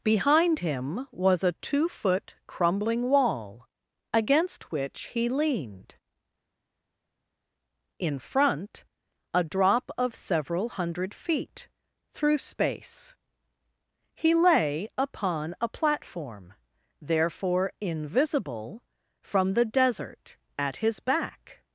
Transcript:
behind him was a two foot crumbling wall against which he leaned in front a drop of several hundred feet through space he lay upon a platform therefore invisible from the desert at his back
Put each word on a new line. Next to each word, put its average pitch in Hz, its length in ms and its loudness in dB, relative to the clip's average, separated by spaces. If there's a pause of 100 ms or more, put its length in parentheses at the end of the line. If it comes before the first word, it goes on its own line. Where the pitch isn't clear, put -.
behind 302 560 4
him 156 520 -4
was 185 320 2
a 180 100 4
two 294 340 0
foot - 460 -2 (140)
crumbling 214 600 0
wall 131 600 0 (440)
against 269 600 2
which - 420 -4
he 233 160 0
leaned 240 640 -2 (2000)
in 147 220 -2
front 208 640 -2 (500)
a 175 80 2
drop 190 560 2
of 247 160 0
several 175 540 -2
hundred 175 440 -4
feet - 540 -6 (460)
through 294 260 0
space - 760 -4 (1000)
he 320 180 2
lay 214 640 4
upon 175 640 -2
a 233 60 0
platform 127 880 -4 (480)
therefore 170 800 0
invisible 165 1000 -2 (420)
from 190 320 2
the 233 100 4
desert 233 720 -2 (220)
at 139 200 -2
his 220 220 0
back - 600 -4 (140)